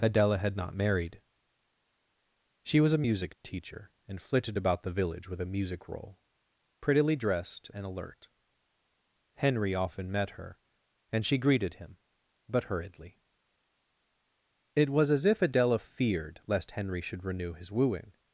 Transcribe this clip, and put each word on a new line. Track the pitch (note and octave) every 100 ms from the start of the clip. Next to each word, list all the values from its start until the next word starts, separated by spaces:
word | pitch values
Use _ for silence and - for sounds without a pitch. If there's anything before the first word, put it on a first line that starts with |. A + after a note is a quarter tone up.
Adela | A2 G#2+ G#2 G2+
had | G2+ G2
not | F2+
married. | F#2+ G#2 F#2+ E2+ - _ _ _ _ _ _ _ _ _ _ _ _ _ _
She | - D3+
was | D3+
a | D#3
music | C3 G#2 F2+ -
teacher, | - F#2 - - G2+ _ -
and | F#2+
flitted | - C3 A#2+ G#2
about | F#2+ F2
the | F#2
village | F2+ F2+ - F2+
with | F2+
a | F#2
music | G2 F#2 F2 -
roll, | - E2 - _ _ _ _ _ _
prettily | - C#3+ D3+
dressed | D3+ A2 F2 - - -
and | G2+
alert. | G2 F#2 D#2+ - - _ _ _ _ _ _ _ _ _ _
Henry | - C#3 A#2+ G2
often | F#2 F#2 - F#2
met | G2+ G2
her, | - F#2 - _ _ _ _ _
and | A2+
she | A2 C3+
greeted | C3+ C3 F2+
him, | - E2+ F2+ _ _ _ _ -
but | A2+
hurriedly. | - F#2 D#2+ - E2+ _ _ _ _ _ _ _ _ _ _ _ _ _ _ _ _
It | - D3
was | C#3 D3
as | D3
if | F3 G#3+
Adela | E3 B2+ B2 A#2
feared | - - B2 F2 D2+ -
lest | - G2+ -
Henry | - G2 F2+
should | - F#2+
renew | F#2+ F#2 F2
his | D#2+ F2
wooing. | G#2 C3 F2+ - _ _